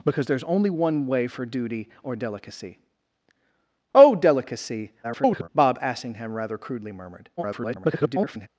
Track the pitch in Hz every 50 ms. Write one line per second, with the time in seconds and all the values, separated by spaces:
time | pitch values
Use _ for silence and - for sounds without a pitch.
0 | - 151 139 156 131 131 143 131 - - 175 196 208 202 175 160 165 160 156 147
1 | 139 131 131 127 123 123 - - 127 117 120 131 120 113 117 113 104 - - -
2 | - 131 123 107 123 113 104 98 - - - - - 92 87 _ _ _ _ _
3 | _ _ _ _ _ _ _ _ _ _ _ _ _ _ _ _ _ _ - 269
4 | 277 294 233 170 185 170 143 131 123 - 123 113 - - 123 110 107 - _ _
5 | - 233 233 - 269 262 202 - - - _ 151 143 131 123 - 135 131 120 -
6 | - 120 110 104 117 113 110 110 110 107 110 104 - - 131 117 107 107 101 92
7 | 92 90 87 87 - - _ - - 101 101 - 117 110 117 92 - 160 - -
8 | 143 123 127 180 202 175 - 110 98 - _